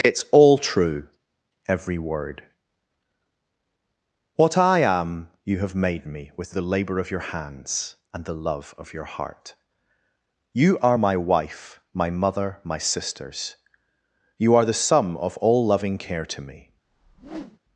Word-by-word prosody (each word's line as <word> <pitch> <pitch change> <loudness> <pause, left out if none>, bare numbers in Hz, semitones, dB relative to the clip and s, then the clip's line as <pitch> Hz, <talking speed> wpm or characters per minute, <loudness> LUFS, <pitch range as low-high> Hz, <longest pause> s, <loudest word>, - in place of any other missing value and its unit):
It's - - +3
all 145 -1 +10
true, 80 - -1 0.6
every 90 -2 -2
word. 80 -2 -7 1.9
What 160 +2 +4
I 185 0 +5
am 85 - 0 0.2
you 100 -2 -2
have 100 -1 -5
made 90 -4 -2
me 75 -1 -13
with 90 0 -11
the 95 -2 -5
labor 95 0 -2
of 95 +1 -4
your 90 -3 -6
hands 70 -6 -6
and 85 - -11
the 85 - -7
love 75 -2 -7
of - - -16
your - - -9
heart! - - -11 1.0
You 175 +10 +4
are 125 0 +4
my 100 -5 +2
wife, 90 +1 -2
my 85 -2 -2
mother, 100 +2 -3
my 80 -2 -6
sisters: - - -4 0.8
you 115 +2 +5
are 115 -1 +7
the 115 -1 0
sum 85 -2 +3
of 90 +2 -6
all 115 +1 +3
loving 100 -1 0
care 85 -4 -7
to - - -8
me. 70 -1 -18
95 Hz, 140 wpm, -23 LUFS, 85-105 Hz, 1.9 s, all